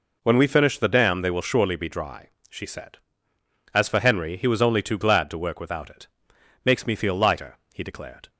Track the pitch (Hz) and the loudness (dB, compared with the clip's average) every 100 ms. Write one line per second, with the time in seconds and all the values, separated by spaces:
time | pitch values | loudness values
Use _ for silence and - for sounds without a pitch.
0 | _ _ 113 120 139 151 143 - 107 123 | _ _ 2 4 4 4 2 0 0 2
1 | 107 90 90 87 - 127 98 85 80 87 | 2 2 -2 -2 -2 0 0 -2 -6 -8
2 | 73 - - _ _ - - - - - | -10 -14 -20 _ _ -14 -12 -12 -16 -20
3 | _ _ _ _ _ _ _ 104 107 107 | _ _ _ _ _ _ _ 0 2 2
4 | 123 104 80 92 127 110 120 110 - 104 | 2 0 -4 -2 -2 2 2 2 -2 -2
5 | 107 98 78 82 85 78 80 82 73 - | 2 2 2 -6 -6 -8 -10 -10 -10 -18
6 | - _ _ _ _ _ - 127 - 107 | -20 _ _ _ _ _ 0 0 0 -2
7 | 104 92 104 85 67 - _ - 85 - | -2 2 2 0 -6 -20 _ -12 -12 -12
8 | 67 - - | -16 -16 -20